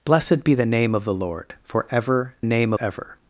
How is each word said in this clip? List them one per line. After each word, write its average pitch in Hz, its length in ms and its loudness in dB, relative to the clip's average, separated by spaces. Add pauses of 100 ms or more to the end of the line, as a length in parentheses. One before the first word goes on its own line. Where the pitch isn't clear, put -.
Blessed 151 380 2
be 147 120 4
the 123 100 2
name 113 300 2
of 104 100 -2
the 104 80 0
Lord 90 420 -6 (120)
for - 240 -2
ever 127 540 0
name 113 360 2
ever." - 380 -8 (120)